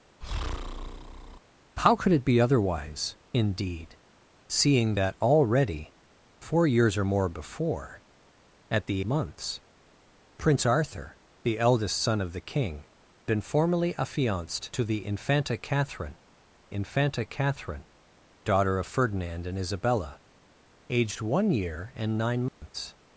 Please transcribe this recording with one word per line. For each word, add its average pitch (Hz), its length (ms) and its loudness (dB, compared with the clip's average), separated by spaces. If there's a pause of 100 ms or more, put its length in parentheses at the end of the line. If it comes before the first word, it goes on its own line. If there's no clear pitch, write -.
(1800)
How 226 120 6
could 202 180 4
it 143 120 6
be 120 160 6
otherwise, 92 760 0 (160)
indeed, 95 680 -2 (500)
seeing 117 460 2
that 95 260 0
already, 117 760 2 (460)
four 165 260 2
years 117 320 4
or 104 60 2
more 98 240 2
before, 85 720 -6 (720)
at 110 160 0
the 98 160 -2
months, 107 560 -4 (760)
Prince - 280 2
Arthur, 127 520 0 (260)
the 110 160 0
eldest 117 420 2
son 107 200 0
of 90 100 -4
the 87 100 -8
king, 85 440 -4 (400)
been 107 160 2
formally 170 560 0
affianced 107 760 -2
to 120 140 -2
the 107 200 -2
Infanta 127 520 0
Catherine 139 600 -4 (560)
Infanta 123 520 -2
Catherine, 139 600 -6 (600)
daughter 95 340 2
of 90 80 -4
Ferdinand 92 580 -2
and 90 120 -4
Isabella, 95 640 -2 (680)
aged 120 300 0
one 165 320 0
year 90 440 -2
and 110 220 -2
nine 120 280 0
months? - 500 -12 (200)